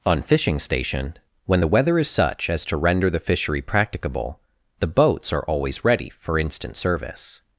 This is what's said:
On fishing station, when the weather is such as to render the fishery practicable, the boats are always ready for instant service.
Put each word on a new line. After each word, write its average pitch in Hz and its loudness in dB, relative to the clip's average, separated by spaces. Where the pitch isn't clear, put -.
On 85 2
fishing 107 2
station, 67 -4
when 92 4
the 85 2
weather 139 2
is 156 2
such - 0
as 85 -2
to 80 -2
render 90 2
the 82 0
fishery 78 -2
practicable, 65 -4
the - 0
boats 120 2
are 76 0
always 69 -2
ready - 2
for - -4
instant 78 -4
service. - -4